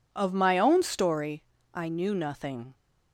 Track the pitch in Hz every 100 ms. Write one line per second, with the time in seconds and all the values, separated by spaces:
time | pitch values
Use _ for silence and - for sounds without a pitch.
0 | _ - 196 190 185 185 233 349 - -
1 | 180 156 151 151 _ _ _ 175 165 165
2 | 190 202 147 143 143 127 123 - _ _
3 | _